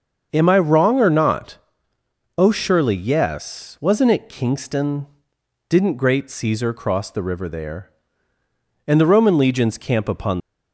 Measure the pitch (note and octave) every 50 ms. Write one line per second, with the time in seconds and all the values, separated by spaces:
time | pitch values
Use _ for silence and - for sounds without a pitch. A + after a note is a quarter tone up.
0 | _ _ _ _ _ _ - D3+ E3 F3 F#3+ G3 F3 D3+ D#3 D#3 E3+ G#3 B3+ C4+
1 | A#3 F3+ D3+ D#3 D#3 C3+ E2 - - - - _ _ _ _ _ _ _ _ _
2 | _ _ _ _ _ _ _ - F#3 G#3+ G#3+ - - - F#3 E3+ D3 A#2+ G2+ F2+
3 | F2+ A2+ C#3+ D#3+ C3+ E2+ D2+ D2 - - - - - - - _ C3+ F3 G#3 G#3+
4 | C4+ A#3+ G#3 - - - - - B2 A#2+ C3+ C#3 - - - C#3 C#3+ D3 C#3+ C#3+
5 | C#3 _ _ _ _ _ _ _ _ _ _ _ _ _ E3 F3+ F#3+ G3+ C#3+ A#2+
6 | C3 B2+ C3 C#3 C3+ - - - - A2 A2 G#2+ B2 A2+ A#2 - - A2 F#2 G2
7 | G2 - _ G#2+ F2 F#2 F2+ F2 F#2+ E2+ D#2 D#2+ D#2 D2+ D#2 F2+ F#2+ _ _ _
8 | _ _ _ _ _ _ _ _ _ _ _ _ _ _ _ _ _ - D3+ D#3
9 | D#3+ D#3 G3 A3 A3+ G#3+ F3+ D3 C3+ C3 B2+ B2+ A#2+ A2+ - - - - B2+ A2
10 | G2+ - F#2+ - - A2 F#2 F2+ _ _ _ _ _ _